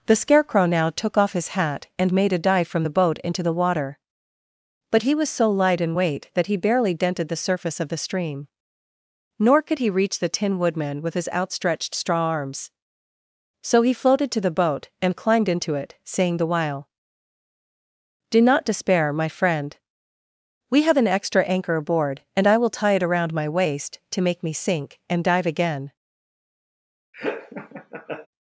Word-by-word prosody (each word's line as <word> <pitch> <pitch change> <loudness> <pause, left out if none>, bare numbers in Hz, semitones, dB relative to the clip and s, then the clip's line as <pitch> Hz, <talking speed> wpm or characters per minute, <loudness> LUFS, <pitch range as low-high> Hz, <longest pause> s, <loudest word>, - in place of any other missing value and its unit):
The 220 - +7
Scarecrow 290 -6 +4
now 165 -2 +2
took 215 +7 -4
off 200 -1 +3
his 175 -4 -3
hat 160 -7 -2
and 185 0 +2
made 190 +1 +2
a 180 - +1
dive 185 0 +2
from 170 -2 -2
the 160 - -1
boat 165 0 +2
into 175 +1 -4
the 170 -1 0
water; 165 -5 -1 0.9
but 225 0 +4
he 280 +6 +2
was 310 -1 0
so 225 -4 +1
light 185 -3 +2
in 165 0 -2
weight 175 -5 -2
that 175 +1 0
he 205 -1 0
barely 215 +1 +2
dented 175 -1 -2
the 165 - -3
surface 170 -1 -3
of 165 - -3
the 165 - -6
stream, 150 -6 -5 0.9
nor 270 +8 +6
could 310 0 -3
he 245 -4 0
reach 195 0 0
the 175 - -1
Tin 195 +3 -1
Woodman 160 -5 -2
with 165 +1 -5
his 175 -2 -3
outstretched 180 -2 -2
straw 165 -2 0
arms. 145 -4 -5 0.9
So 235 - +4
he 250 +2 +3
floated 265 +2 +2
to 225 - 0
the 185 -3 -2
boat 160 -6 0
and 185 -1 0
climbed 225 -2 +2
into 170 -3 -1
it, 140 - -8
saying 180 -2 -1
the 170 -1 0
while: 150 -4 -3 1.4
"Do 225 0 +6
not 270 +6 +5
despair, 180 -8 +1
my 160 +1 -2
friend. 155 -5 -1 0.9
We 280 +4 +5
have 320 -1 +3
an 235 -5 +4
extra 190 0 +2
anchor 185 -2 -1
aboard, 150 -3 -1 0.2
and 195 +1 +3
I 210 +2 +7
will 235 -1 +1
tie 205 -1 +1
it 185 - -1
around 175 -1 0
my 155 -2 -3
waist, 150 -3 -2
to - - -3
make 175 -1 -1
me 160 - -3
sink, 155 -2 -4
and 175 -1 -1
dive 180 0 +2
again." 155 -4 -2
180 Hz, 175 wpm, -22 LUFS, 160-200 Hz, 1.4 s, The